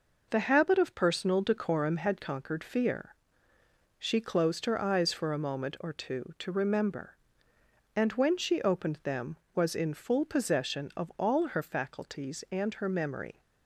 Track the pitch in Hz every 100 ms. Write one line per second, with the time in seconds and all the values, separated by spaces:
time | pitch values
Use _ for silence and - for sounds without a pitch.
0 | _ _ _ 220 208 277 311 381 339 -
1 | 175 - 185 185 196 220 - 160 151 165
2 | 190 190 - 139 - 160 - 247 240 -
3 | - - _ _ _ _ _ _ _ _
4 | - 226 226 180 160 170 - 226 196 190
5 | 170 - 156 147 147 135 131 - 170 -
6 | - 131 123 - - 190 202 208 208 -
7 | - _ _ _ _ _ _ _ _ -
8 | 220 240 277 359 - 330 202 175 160 151
9 | 143 131 123 160 _ - 170 - 160 151
10 | - 254 311 285 - 147 - 139 143 -
11 | 170 - 196 277 339 233 - 151 135 -
12 | - - 135 156 - 190 208 - 196 185
13 | 151 127 64 - _ _